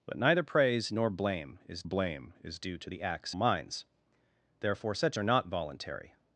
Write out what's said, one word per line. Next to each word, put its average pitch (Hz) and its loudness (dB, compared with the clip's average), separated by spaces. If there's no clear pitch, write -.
But - -6
neither 156 4
praise 123 4
nor 113 2
blame 90 -2
is 87 -12
blame 82 -2
is 82 -12
due 90 -6
to - -10
the 87 -8
acts 87 -4
minds. 92 0
Therefore 104 -2
such 147 0
are 104 0
not 117 4
voluntary. 76 -6